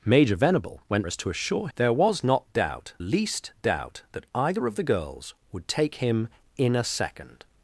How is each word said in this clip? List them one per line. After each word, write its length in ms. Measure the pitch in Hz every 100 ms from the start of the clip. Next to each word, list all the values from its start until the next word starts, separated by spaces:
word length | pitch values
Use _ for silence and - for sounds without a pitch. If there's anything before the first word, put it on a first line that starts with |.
Major 300 | - 131 135
Venable 480 | 92 147 175 87 - _
went 180 | 104 87
as 100 | -
to 140 | 98
assure 380 | 87 - 190 196 -
there 180 | 120
was 300 | 120 202 185
not 200 | 123 131 _
doubt 400 | - 82 62 - -
least 520 | 87 170 220 - - _
doubt 400 | 110 80 60 - _
that 140 | - -
either 320 | 120 147 196 240
of 100 | 208
the 60 |
girls 520 | 165 101 73 64 - - _
would 140 | 92 -
take 300 | - 151 -
him 320 | 123 113 113 _ _ -
in 200 | 123 123
a 80 |
second. 600 | 120 - 85 - 65 58 - _